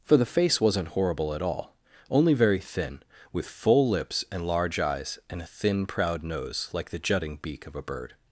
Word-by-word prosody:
For 150 - +7
the 125 - +3
face 170 +6 +3
wasn't 100 -6 +2
horrible 85 -5 -1
at 75 - -6
all, - - -4 0.3
only 150 +4 +6
very 110 -8 +5
thin, 70 -6 -6 0.3
with - - -4
full 140 -3 +4
lips 100 -5 -1
and 90 -3 -5
large 85 0 0
eyes - - -2
and 90 -1 -8
a 85 - -12
thin 100 +3 -1
proud 85 -4 -2
nose 80 -1 -4
like - - -5
the - - -6
jutting 80 -7 -1
beak 75 -5 -9
of - - -14
a - - -7
bird. 60 - -9
95 Hz, 200 wpm, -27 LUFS, 80-110 Hz, 0.3 s, For